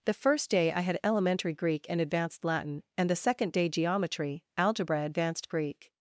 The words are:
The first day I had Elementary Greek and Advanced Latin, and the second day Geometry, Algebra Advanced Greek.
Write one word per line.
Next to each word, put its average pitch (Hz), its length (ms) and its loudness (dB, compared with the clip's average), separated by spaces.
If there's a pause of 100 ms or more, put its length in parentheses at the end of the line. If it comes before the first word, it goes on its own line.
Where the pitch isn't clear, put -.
The 214 100 0
first 294 340 0
day 165 220 4
I 175 100 -2
had 175 220 -2
Elementary 185 500 2
Greek 156 340 0
and 170 140 0
Advanced 170 420 -2
Latin, 156 380 -2 (160)
and 180 100 2
the 175 80 4
second 226 380 -2
day 175 160 2
Geometry, 165 720 -2 (140)
Algebra 175 460 0
Advanced 165 440 -2
Greek. 151 440 -4 (180)